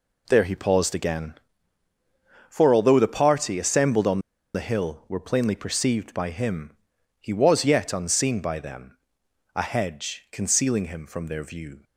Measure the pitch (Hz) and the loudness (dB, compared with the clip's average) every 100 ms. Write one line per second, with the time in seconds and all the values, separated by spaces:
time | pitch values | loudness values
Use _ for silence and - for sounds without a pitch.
0 | _ _ _ 120 92 95 - 95 87 90 | _ _ _ 4 4 -2 2 2 2 -4
1 | 85 82 80 - _ _ _ _ _ _ | -4 -4 -8 -14 _ _ _ _ _ _
2 | _ _ _ - _ - 151 117 113 135 | _ _ _ -20 _ 4 6 8 6 6
3 | 113 - 147 147 - 92 87 143 139 110 | 4 4 2 2 -2 -4 0 2 2 2
4 | 101 95 - _ _ 92 - 110 85 78 | 2 0 -4 _ _ -8 -4 -4 -4 -8
5 | _ 92 - 127 117 98 - - 135 113 | _ -8 -2 0 0 -4 -4 -2 0 -2
6 | - - 87 85 120 87 76 _ _ _ | -4 -6 -6 -4 -4 -4 -10 _ _ _
7 | _ _ - 101 151 160 135 147 - 95 | _ _ -8 2 2 4 2 0 0 -6
8 | 87 - 131 113 82 78 71 64 65 _ | -2 -2 0 -2 -4 -6 -8 -14 -18 _
9 | _ _ _ _ _ - - 123 92 73 | _ _ _ _ _ -8 -4 -2 -4 -6
10 | - - _ - 98 - 135 117 87 82 | -12 -12 _ -8 -2 0 0 -2 -4 -10
11 | 76 87 80 78 76 85 78 69 _ | -12 -10 -8 -8 -10 -12 -14 -16 _